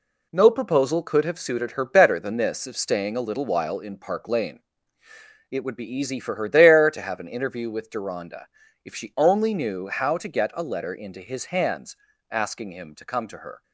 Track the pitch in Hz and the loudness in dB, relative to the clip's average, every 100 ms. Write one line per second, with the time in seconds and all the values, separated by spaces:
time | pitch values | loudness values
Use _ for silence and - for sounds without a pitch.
0 | _ _ _ 165 220 233 233 151 135 165 | _ _ _ 6 6 6 2 4 4 0
1 | - 151 151 165 - 120 117 - 131 190 | 2 0 0 -6 -6 -4 -4 -6 4 6
2 | 160 85 98 117 104 76 131 120 - 110 | 6 4 -2 -2 -2 -2 -10 -8 -2 0
3 | 101 117 113 107 131 85 78 92 101 98 | 0 -4 -4 -4 -2 -2 -2 -6 -8 -14
4 | - 87 - 117 90 65 _ _ _ _ | -8 -8 -2 -2 -2 -8 _ _ _ _
5 | _ - - _ _ 131 127 113 113 127 | _ -20 -20 _ _ -6 -6 -10 -8 -6
6 | 131 127 - 104 104 143 170 160 156 123 | -6 -6 -6 -6 2 8 10 10 6 0
7 | 98 90 85 120 131 120 117 110 107 110 | -10 -10 -10 -6 -6 -4 -6 -6 -8 -8
8 | 98 90 87 - - _ _ _ - - | -6 -8 -10 -14 -18 _ _ _ -16 -14
9 | 113 - 160 202 220 202 117 92 95 - | -10 2 4 4 0 -2 -2 -4 -6 -4
10 | 131 170 196 131 107 - 160 92 85 92 | -2 -4 -4 -2 -2 -4 -6 -6 -6 -8
11 | 101 92 92 127 - 180 143 78 64 - | -12 -14 -10 -10 -6 -2 -2 -4 -12 -20
12 | _ _ _ 113 107 - 104 90 82 76 | _ _ _ -4 -4 -6 -12 -12 -16 -16
13 | - 123 107 85 80 - _ | -8 -6 -6 -12 -14 -16 _